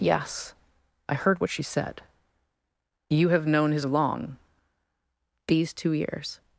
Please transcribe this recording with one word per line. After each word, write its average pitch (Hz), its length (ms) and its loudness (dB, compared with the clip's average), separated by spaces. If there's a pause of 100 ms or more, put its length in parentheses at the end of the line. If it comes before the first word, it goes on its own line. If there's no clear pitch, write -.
"Yes; 165 540 -2 (520)
I - 60 -2
heard 180 260 2
what 175 120 0
she - 100 -6
said. - 400 -6 (1040)
You 160 220 4
have 165 160 2
known 151 260 4
his 147 140 0
long?" 139 540 -2 (1080)
"These 165 280 2
two - 180 -2
years." - 480 -6 (200)